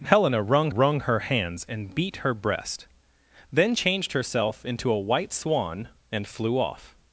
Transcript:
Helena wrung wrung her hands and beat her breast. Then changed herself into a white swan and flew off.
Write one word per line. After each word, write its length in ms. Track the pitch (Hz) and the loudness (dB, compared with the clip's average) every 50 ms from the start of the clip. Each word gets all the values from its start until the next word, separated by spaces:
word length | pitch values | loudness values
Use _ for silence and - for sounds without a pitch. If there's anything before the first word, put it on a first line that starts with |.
| 143 | 6
Helena 380 | - 196 214 196 143 123 110 | 6 6 6 6 4 2 2
wrung 300 | 101 101 135 147 156 151 | 2 4 4 4 4 2
wrung 320 | 104 107 131 143 151 143 | 2 4 4 4 4 0
her 200 | - - 117 107 | 0 0 0 0
hands 460 | - - 139 117 92 87 87 87 - - | 0 0 -2 0 0 -2 -6 -8 -8 -8
and 260 | 117 110 104 95 90 | -8 -8 -8 -6 -4
beat 240 | 143 170 196 - - | -4 -4 -4 -6 -4
her 160 | - 135 120 | -2 -2 -2
breast. 520 | 107 101 104 92 - - - - - - _ _ _ _ _ _ _ _ _ _ - - _ | 0 -2 -2 -2 -2 -4 -10 -12 -12 -14 _ _ _ _ _ _ _ _ _ _ -20 -18 _
Then 220 | - 143 180 226 | 2 2 4 4
changed 400 | 240 - - 185 185 190 180 - | 2 0 0 0 0 0 -4 -2
herself 520 | - 139 127 - - 120 107 107 107 - - | -2 -4 -4 0 0 0 0 0 -2 -6 -8
into 260 | 123 123 113 - 127 | -6 -6 -2 0 0
a 100 | 110 104 | 0 0
white 320 | 98 101 120 151 185 - | 2 2 0 0 0 -4
swan 560 | - - - 160 156 135 101 85 82 95 113 117 - _ _ _ | -8 -6 -2 0 0 0 0 -2 -6 -8 -10 -12 -16 _ _ _
and 160 | - 104 101 | -6 -6 -6
flew 320 | - - - 110 113 123 131 | -8 -6 -4 -2 0 0 0
off. 380 | 113 73 65 - - - - _ _ _ | -2 -2 -4 -10 -18 -20 -20 _ _ _